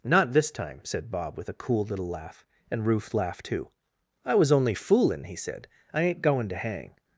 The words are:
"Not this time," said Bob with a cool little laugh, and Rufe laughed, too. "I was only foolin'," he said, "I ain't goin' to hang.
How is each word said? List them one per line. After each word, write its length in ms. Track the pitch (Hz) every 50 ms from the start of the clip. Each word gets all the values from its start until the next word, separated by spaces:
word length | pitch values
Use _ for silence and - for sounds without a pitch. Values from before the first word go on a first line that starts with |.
| -
"Not 280 | 113 156 190 170 120
this 180 | 123 151 147 -
time," 340 | - - 95 73 67 67 -
said 280 | - - 92 76 110
Bob 260 | 104 87 85 76 -
with 100 | - 87
a 140 | - 98 _
cool 220 | - - 120 107 101
little 240 | 107 104 95 90
laugh, 360 | 87 85 80 80 80 - - _ _ _ _ _ _
and 160 | - 117 107
Rufe 260 | 113 113 107 - - -
laughed, 320 | 107 92 87 85 -
too. 280 | - - 107 85 60 - _ _ _ _ _ _ _ _ _ _ _
"I 120 | - 247
was 160 | 208 165 135
only 220 | 147 139 131 120 98
foolin'," 500 | - - - 190 247 233 135 87 71 69
he 100 | 87 90
said, 320 | - - - 65 - - _ _ _ _ _
"I 100 | - 151
ain't 200 | 170 180 170 170
goin' 260 | 147 151 143 131 117 98
to 60 | 92
hang. 380 | 95 - 113 104 80 60 50 - _ _ _ _